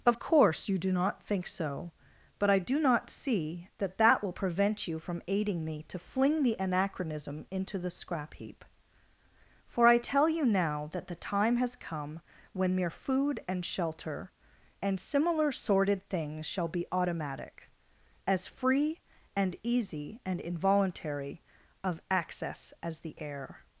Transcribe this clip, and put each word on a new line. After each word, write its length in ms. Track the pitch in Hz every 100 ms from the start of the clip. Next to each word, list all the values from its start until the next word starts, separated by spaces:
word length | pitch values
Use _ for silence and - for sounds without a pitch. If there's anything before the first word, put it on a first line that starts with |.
Of 120 | - 233
course 500 | - 320 202 156 -
you 100 | 190
do 140 | 190
not 320 | 185 185 -
think 220 | - 196
so; 460 | 180 - 156 143 170 _ - - - _
but 100 | 202
I 80 | 196
do 220 | 175 285
not 300 | 294 233 -
see 580 | - - 214 156 170 175 _
that 200 | 190 -
that 240 | 196 226
will 100 | 196
prevent 540 | - 190 170 202 214 -
you 100 | 160
from 240 | - 170 -
aiding 360 | 196 208 175
me 220 | 160 156 -
to 100 | 180
fling 420 | - 254 277 311
the 140 | 254 220
anachronism 880 | 190 180 196 - 165 151 143 147 -
into 260 | 190 190 185
the 140 | 175
scrap 420 | - - 160 147
heap. 320 | - 110 - - _ _ _ _ _ _ _ _ - _
For 200 | - 233
I 120 | 240
tell 280 | 233 277 320
you 160 | 330
now 460 | 269 202 165 151 151
that 160 | 175 160
the 80 |
time 420 | 170 - 202 220 240
has 180 | 247
come 460 | - - 156 147 160 _ - -
when 220 | 185 185
mere 140 | 185 175
food 520 | - - 262 285 254 -
and 160 | 185
shelter 680 | 175 - 170 160 160 147 180 _ _ _ - _
and 180 | 202 190
similar 520 | - 285 330 320 302
sordid 500 | - - 190 196 196
things 460 | _ 175 151 156 156
shall 200 | - 170
be 200 | 175 170
automatic, 800 | 185 180 170 147 135 - - - _ _ _ _ _
as 220 | - 185 -
free 540 | - 254 269 302 320 _ - _
and 200 | 196 190 -
easy 580 | 240 240 196 151 147 233
and 160 | - 175
involuntary 1000 | - 170 190 202 190 - 156 147 139 156 _ _ _ _
of 180 | 190 165 _
access 640 | 190 160 - 147 151 - -
as 200 | 170 156
the 120 | 160 -
air. 420 | 151 143 135 - _ _